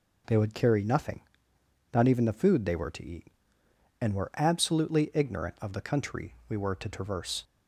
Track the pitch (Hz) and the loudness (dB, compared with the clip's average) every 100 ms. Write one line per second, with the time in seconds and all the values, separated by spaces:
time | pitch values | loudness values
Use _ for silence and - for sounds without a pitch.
0 | _ _ - 113 107 - 123 107 104 139 | _ _ 0 2 2 2 4 4 2 -2
1 | - - _ _ _ _ _ _ _ 120 | -2 -12 _ _ _ _ _ _ _ 4
2 | 123 123 113 - 190 165 95 85 80 - | 4 4 2 2 2 4 0 -2 -4 -10
3 | 80 85 - _ _ _ _ _ _ _ | -12 -14 -16 _ _ _ _ _ _ _
4 | 113 98 92 - 151 170 - 160 156 160 | -4 -2 -4 0 0 2 0 0 2 0
5 | 151 156 139 95 85 - 107 101 - 147 | 0 0 -2 -2 -6 -8 -8 -8 -4 -4
6 | - - - - _ 107 98 95 92 - | -4 -10 -12 -16 _ -4 -4 -4 -8 -8
7 | 98 92 - - - _ | -6 -6 -6 -10 -12 _